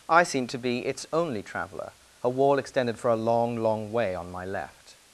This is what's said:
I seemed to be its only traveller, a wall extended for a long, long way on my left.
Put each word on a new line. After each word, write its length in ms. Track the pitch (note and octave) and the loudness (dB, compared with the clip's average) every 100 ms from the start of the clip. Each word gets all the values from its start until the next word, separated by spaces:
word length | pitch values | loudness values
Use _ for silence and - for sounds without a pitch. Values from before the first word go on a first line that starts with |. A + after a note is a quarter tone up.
| - | 6
I 140 | E3 | 6
seemed 260 | F3 C3+ A#2+ | 6 0 -4
to 80 | B2+ | -4
be 220 | B2 A#2+ | -2 -2
its 280 | A#2+ C3 - | -4 -6 -2
only 300 | D#3+ E3+ A2 | -2 0 -4
traveller, 500 | - G2 F#2+ - - - - _ | -6 -8 -6 -8 -12 -14 -20 _
a 60 | B2 | -2
wall 280 | B2+ C#3 C#3 | 4 4 4
extended 400 | B2+ C#3 B2 G#2 | 2 -2 -2 0
for 120 | B2 | 0
a 60 | A2+ | 2
long, 400 | A2+ A#2 A#2+ A#2+ | 2 2 2 0
long 360 | A2 A2 G#2+ | 0 0 -2
way 240 | A2+ G#2 F2+ | -2 -2 -4
on 160 | F2 | -8
my 120 | F2+ | -10
left. 520 | F#2 G2 C#2 - - - _ | -8 -8 -8 -14 -20 -20 _